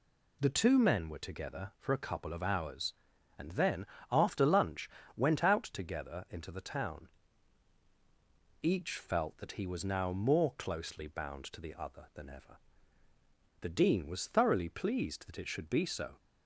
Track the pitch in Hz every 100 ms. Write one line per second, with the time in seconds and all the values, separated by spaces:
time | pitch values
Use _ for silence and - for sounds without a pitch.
0 | _ _ _ _ 139 - 240 269 220 104
1 | 80 76 - 78 73 - 98 _ - 135
2 | - 87 80 82 90 95 78 65 - _
3 | _ _ _ - 71 101 180 95 98 -
4 | - 131 170 - 143 196 92 - - -
5 | - - 139 156 175 208 - - 87 82
6 | 67 85 - 87 80 90 - 143 107 80
7 | - _ _ _ _ _ _ _ _ _
8 | _ _ _ _ _ - 160 185 170 -
9 | - 85 80 - - - 92 90 98 95
10 | 92 92 113 156 156 - - 82 82 -
11 | 78 80 73 69 67 - 80 - 73 -
12 | 73 - 69 69 - - _ _ _ _
13 | _ _ _ _ _ _ 87 82 185 107
14 | 73 90 - - 247 110 85 - 196 254
15 | 110 - - - - - 78 135 180 -
16 | 67 - _ _